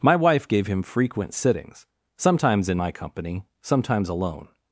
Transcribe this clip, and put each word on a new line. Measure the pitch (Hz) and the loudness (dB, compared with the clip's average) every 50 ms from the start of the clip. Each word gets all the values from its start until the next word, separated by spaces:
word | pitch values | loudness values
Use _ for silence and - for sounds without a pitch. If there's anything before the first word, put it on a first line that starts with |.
| - | 6
My | 139 175 | 4 4
wife | 175 160 170 156 139 - - | 6 4 4 4 2 0 0
gave | 110 104 98 | 0 0 0
him | 98 98 95 | 0 -2 -4
frequent | 92 - - 120 127 123 - 110 98 - - | -4 -2 -2 -2 -2 0 -2 -6 -6 -6 -8
sittings, | - - 127 110 82 73 73 - - _ _ _ _ _ _ _ | 0 0 0 0 0 -4 -14 -20 -20 _ _ _ _ _ _ _
sometimes | _ - 185 180 156 - 127 107 101 92 92 | _ 0 0 2 2 2 2 2 2 0 0
in | 90 | -2
my | 87 87 87 | -2 -2 -4
company, | - - 85 76 _ - 85 85 87 95 - _ _ _ _ | -6 -8 -14 -12 _ -10 -10 -8 -10 -10 -12 _ _ _ _
sometimes | - 147 131 117 - 120 104 98 | 0 0 0 2 0 0 0 0
alone. | 87 87 87 95 87 78 71 - - _ _ _ _ | -2 -2 -2 -4 -4 -6 -10 -16 -20 _ _ _ _